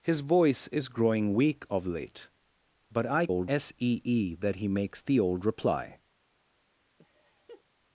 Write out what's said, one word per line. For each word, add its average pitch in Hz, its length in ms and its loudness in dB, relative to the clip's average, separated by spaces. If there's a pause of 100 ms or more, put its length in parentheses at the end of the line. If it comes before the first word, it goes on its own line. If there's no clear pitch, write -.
His 165 180 0
voice 151 480 2
is 147 200 -4
growing 110 460 2
weak 143 340 2
of 95 160 -2
late, 80 440 -8 (640)
but 117 140 0
I 151 220 0
old 92 260 0
S 143 320 -2
E 120 260 0
E 110 300 0
that 95 220 -2
he 101 120 -4
makes 98 360 -4
the 135 160 2
old 90 260 0
reply. 87 540 -2 (2000)